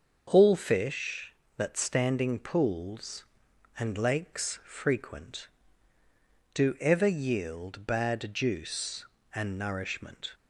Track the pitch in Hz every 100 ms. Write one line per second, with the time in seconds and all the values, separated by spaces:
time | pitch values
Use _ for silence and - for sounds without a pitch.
0 | _ _ - 185 208 190 - 98 117 -
1 | - - - _ _ - 104 - - 131
2 | 127 131 127 117 - 175 131 85 90 113
3 | - - - _ _ _ _ - 117 101
4 | 120 143 175 - - - - - 147 123
5 | - 73 85 - - _ _ _ _ _
6 | _ _ _ _ _ - 135 131 139 170
7 | 208 165 131 113 82 82 90 101 101 113
8 | 117 113 113 101 131 87 80 - - -
9 | - _ _ 107 104 95 101 95 95 -
10 | - - - -